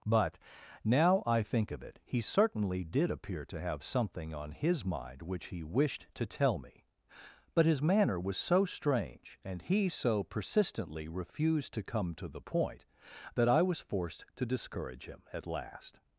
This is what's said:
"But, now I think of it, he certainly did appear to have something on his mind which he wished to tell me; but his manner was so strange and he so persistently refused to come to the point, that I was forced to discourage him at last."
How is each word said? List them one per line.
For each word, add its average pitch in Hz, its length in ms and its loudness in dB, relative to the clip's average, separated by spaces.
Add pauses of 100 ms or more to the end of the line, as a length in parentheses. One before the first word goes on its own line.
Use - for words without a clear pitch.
"But, 107 340 2 (440)
now 160 440 4
I 117 160 4
think 110 280 0
of - 120 -6
it, - 200 -14
he 123 180 -2
certainly 104 640 2
did 131 280 0
appear 78 340 -6
to - 160 -6
have 82 220 -2
something 87 500 -2
on 76 180 -6
his 151 320 -2
mind 69 380 -4
which 85 260 -6
he 85 160 -6
wished 117 520 -2
to 120 100 -2
tell 123 320 0
me; - 280 -14 (680)
but 160 140 6
his 143 160 4
manner 160 360 4
was 95 160 -2
so 190 300 4
strange 113 760 -2
and 92 180 -4
he 196 280 2
so 110 340 0
persistently 87 840 -2
refused 139 680 -2
to 104 80 -2
come 90 320 -2
to 92 120 -8
the 82 140 -8
point, - 460 -4 (480)
that 120 160 4
I 143 120 6
was 185 200 0
forced 87 420 -4 (120)
to 127 100 -2
discourage 80 580 -4
him - 200 -14 (100)
at 82 120 -6
last." 73 540 -8 (180)